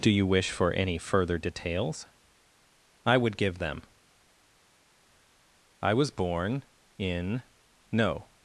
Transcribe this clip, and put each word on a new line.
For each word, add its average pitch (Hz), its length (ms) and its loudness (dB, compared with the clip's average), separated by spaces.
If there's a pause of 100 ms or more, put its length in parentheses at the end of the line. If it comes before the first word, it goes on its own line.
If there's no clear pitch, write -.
Do 113 80 6
you 101 160 4
wish 92 240 2
for 87 240 2
any 92 240 -2
further 87 400 0
details? 90 680 -6 (960)
I 120 120 6
would 117 200 0
give 92 220 0
them. 78 240 -6 (2000)
I 98 100 2
was 135 200 2
born 92 520 -2 (360)
in 92 420 -2 (480)
No. 107 360 0 (180)